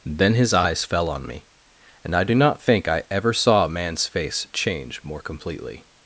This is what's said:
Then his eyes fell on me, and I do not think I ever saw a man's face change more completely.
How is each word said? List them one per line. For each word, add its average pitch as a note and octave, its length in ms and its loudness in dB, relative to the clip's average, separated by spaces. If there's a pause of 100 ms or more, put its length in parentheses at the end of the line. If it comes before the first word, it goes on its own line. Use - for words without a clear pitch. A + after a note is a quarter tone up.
Then E2+ 280 2
his A#2 200 4
eyes F2+ 300 2
fell E2+ 260 -2
on C#2 180 -6
me, - 180 -14 (580)
and E2 120 -4
I F2+ 80 2
do A2+ 120 2
not C#3+ 260 4
think G#2+ 260 2
I D#2+ 240 0
ever G2+ 220 0
saw G#2 320 4
a D#2+ 40 -2
man's E2+ 380 -4
face - 460 -6
change D2 500 -6
more D2 180 -10
completely. - 640 -10 (200)